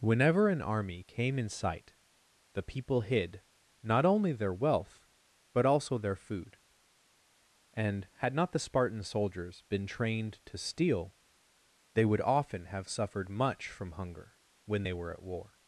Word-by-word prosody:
Whenever 155 - +6
an 175 -8 +1
army 100 -4 -3
came 125 +6 -1
in 120 -4 -1
sight, 100 - -4 0.6
the - - -4
people 130 -1 -1
hid 105 - -1 0.4
not 110 +5 +4
only 195 0 +6
their 110 -9 -1
wealth, 90 - 0 0.5
but 125 - +5
also 135 -1 +4
their 100 -2 -1
food; 95 -2 -9 1.1
and, 100 -3 -2
had 125 0 -1
not 175 +4 +2
the - - +1
Spartan 125 -8 +1
soldiers 90 -2 -3
been 100 -1 -1
trained 110 0 -3
to - - -13
steal, - - 0 0.8
they 110 - +6
would 105 -1 +4
often 135 -10 +2
have 95 0 -8
suffered 100 -3 -3
much 125 +5 -1
from 95 -3 -10
hunger 85 0 -12 0.3
when 105 -2 -1
they 90 -1 -2
were 85 -1 -6
at - - -15
war. 90 -2 -10
110 Hz, 155 wpm, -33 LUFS, 95-130 Hz, 1.1 s, Whenever